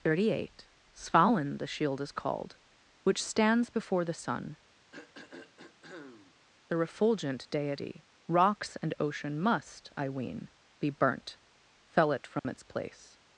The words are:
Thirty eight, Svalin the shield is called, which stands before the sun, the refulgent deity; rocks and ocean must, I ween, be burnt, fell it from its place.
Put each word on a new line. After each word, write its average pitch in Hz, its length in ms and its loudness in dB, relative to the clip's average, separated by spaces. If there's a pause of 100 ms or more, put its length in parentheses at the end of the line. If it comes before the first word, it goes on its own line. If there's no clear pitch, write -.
Thirty 170 320 2
eight, - 320 -10 (280)
Svalin 165 640 4
the 143 80 -6
shield 139 340 -2
is 143 100 -8
called, - 460 -6 (460)
which - 180 2
stands 226 480 2
before 185 340 -2
the 165 120 -4
sun, - 420 -8 (2000)
the 170 100 0
refulgent 165 720 0
deity; 143 560 -4 (220)
rocks 180 540 2
and 160 180 -2
ocean 147 400 -4
must, 190 560 -2
I 139 140 -4
ween, - 400 -8 (280)
be 147 120 -2
burnt, - 480 0 (480)
fell 156 260 4
it - 160 -4
from - 220 -6
its - 140 -12
place. - 540 -10 (200)